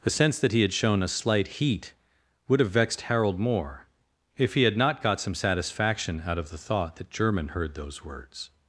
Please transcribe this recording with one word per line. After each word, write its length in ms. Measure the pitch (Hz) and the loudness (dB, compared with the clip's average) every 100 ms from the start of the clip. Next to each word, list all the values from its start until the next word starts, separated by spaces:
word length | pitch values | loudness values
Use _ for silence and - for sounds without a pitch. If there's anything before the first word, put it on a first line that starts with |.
The 80 | - | 0
sense 280 | - 151 - | 4 2 4
that 120 | 127 | 2
he 100 | 113 | 4
had 100 | 101 | 2
shown 300 | - 113 101 | 2 2 2
a 60 | 90 | 0
slight 400 | - 117 107 95 | -2 2 2 0
heat 460 | - 143 87 - _ _ _ _ _ - | -2 -2 -2 -6 _ _ _ _ _ 0
would 120 | 135 | 2
have 100 | 110 | 4
vexed 320 | 107 113 - | 4 2 -2
Harold 360 | - 120 104 90 | -2 0 2 0
more 500 | 117 110 73 71 - _ _ _ _ - | 0 -2 -4 -12 -20 _ _ _ _ -2
if 180 | 127 | 0
he 100 | 143 | 4
had 140 | 117 104 | 4 4
not 240 | 135 151 | 0 2
got 180 | 113 98 | -2 0
some 140 | - | -4
satisfaction 920 | 87 101 90 85 - 110 110 - 80 82 | -2 0 0 -2 -2 0 0 -4 -6 -4
out 120 | 85 | -4
of 120 | 78 | -4
the 80 | 80 | -12
thought 380 | - 107 82 - | -4 -2 -2 -8
that 140 | 85 | -14
Jermyn 400 | - 110 98 76 | -2 0 0 -2
heard 240 | 90 78 | -6 -6
those 300 | 71 71 71 | -6 -12 -12
words. 460 | 78 65 67 - - _ | -14 -14 -16 -16 -18 _